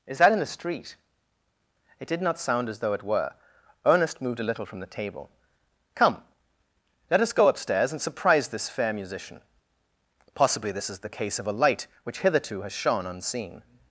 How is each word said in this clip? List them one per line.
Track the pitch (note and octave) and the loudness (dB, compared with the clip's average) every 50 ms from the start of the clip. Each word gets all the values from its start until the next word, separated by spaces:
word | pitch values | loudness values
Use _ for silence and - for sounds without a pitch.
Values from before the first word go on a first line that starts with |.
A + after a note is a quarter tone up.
| _ | _
"Is | - C3+ | -10 4
that | C3+ E3+ G3+ | 6 8 8
in | A3 G3+ | 8 6
the | D3+ | 0
street?" | - - - - E3+ E3+ A2+ - - - _ _ _ _ _ _ _ _ _ _ _ _ _ _ _ _ _ _ _ _ _ | -4 -6 -8 -6 -6 -6 -6 -10 -16 -20 _ _ _ _ _ _ _ _ _ _ _ _ _ _ _ _ _ _ _ _ _
It | C3+ | -6
did | - E3 E3+ | -4 -4 0
not | F#3 F3 E3 - | 0 0 0 0
sound | - - A#2+ A#2+ B2 A2+ | 0 0 0 0 0 -2
as | G#2 G#2+ | -4 -2
though | A#2 G#2+ G#2 | -2 -2 -2
it | G2 - | -2 0
were. | G2 G#2+ G2 D2+ C#2 - _ _ _ _ _ _ _ _ _ _ | 0 0 0 0 -2 -8 _ _ _ _ _ _ _ _ _ _
Ernest | C3 E3 F3+ E3 D#3 - - | 6 6 6 4 0 -2 -6
moved | C3+ B2 A#2+ A#2 | -4 -4 -4 -2
a | A2+ | -2
little | G#2+ A2+ - G#2 | -4 -4 -4 -6
from | - - F#2+ | -10 -10 -12
the | F#2 | -12
table. | - - - G#2 G2+ F#2 - - - _ _ _ _ _ _ _ _ _ _ _ _ _ | -10 -8 -8 -8 -8 -8 -12 -16 -16 _ _ _ _ _ _ _ _ _ _ _ _ _
''Come! | - A#3+ F#3 G3+ - - _ _ _ _ _ _ _ _ _ _ _ _ _ _ _ _ _ | 4 4 4 4 0 -14 _ _ _ _ _ _ _ _ _ _ _ _ _ _ _ _ _
let | E3 F#3+ | 2 2
us | A#3 A3 - | 2 2 4
go | - - | 4 4
upstairs | C3+ C3 - - - G2+ F#2+ A#2 C3+ | 4 4 2 -4 -2 0 0 0 0
and | D#3 C#3+ | -2 -6
surprise | - D#3+ - - - F#3 E3 D3 B2 | -6 -8 -8 0 4 4 4 4 2
this | - - G#2+ - - | -2 -6 -8 -8 -8
fair | - - A#2+ A2 G#2+ | -4 -2 -2 -2 -2
musician. | G#2 G2 F2+ F#2+ F2+ - - - - _ _ _ _ _ _ _ _ _ _ _ _ _ _ _ _ _ _ _ | -4 -8 -10 -10 -12 -12 -14 -18 -20 _ _ _ _ _ _ _ _ _ _ _ _ _ _ _ _ _ _ _
Possibly | - C#3+ B2+ - B2 G#2+ G#2+ | 2 4 4 4 -2 -4 -6
this | F#2+ G2 - - | -6 -6 -8 -8
is | G2+ F#2 | -10 -10
the | - G#2 | -10 -12
case | - - A2+ G#2 - - | -6 -4 -4 -4 -4 -4
of | G2+ | -4
a | G#2 | -4
light | G2+ A2 C#3+ D3+ - - - _ _ _ _ | 0 2 2 2 2 0 -6 _ _ _ _
which | A#2+ - - | -12 -10 0
hitherto | - F#3+ D#3+ C#3+ - - G#2+ F#2+ | 2 2 2 2 0 -2 -8 -8
has | G2 G2 - | -8 -8 -10
shone | - - D3+ A#2+ G2+ F2+ | -2 -2 0 0 0 -2
unseen." | F2+ F2+ F#2 - - - B2 G#2+ F2 - - _ _ _ _ _ _ | -6 -8 -6 -8 -6 -6 -6 -8 -8 -12 -18 _ _ _ _ _ _